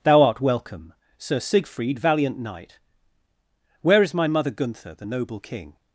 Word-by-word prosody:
"Thou 150 -1 +8
art 125 -2 +1
welcome, 115 -11 -3 0.2
Sir - - -4
Siegfried, 140 - -1
valiant 150 -3 +1
knight. 110 -9 -12 1.0
Where 205 +5 +6
is 185 - -4
my 165 -2 +1
mother 155 -2 0
Gunther, 115 - -7
the 100 +6 -14
noble 115 -2 -6
king? 85 -10 -13
125 Hz, 150 wpm, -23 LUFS, 110-155 Hz, 1.0 s, Thou